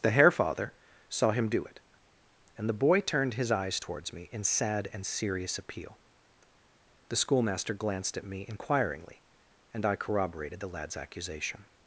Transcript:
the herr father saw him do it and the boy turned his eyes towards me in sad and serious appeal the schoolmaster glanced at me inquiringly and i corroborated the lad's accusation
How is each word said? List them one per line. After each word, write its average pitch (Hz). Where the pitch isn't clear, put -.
the 110
herr 143
father 95
saw 110
him 113
do 104
it -
and 107
the 113
boy 143
turned 135
his 113
eyes 95
towards -
me 90
in 104
sad 107
and 98
serious 92
appeal -
the 117
schoolmaster 113
glanced 98
at -
me 95
inquiringly 95
and 107
i 101
corroborated 87
the 98
lad's 80
accusation 80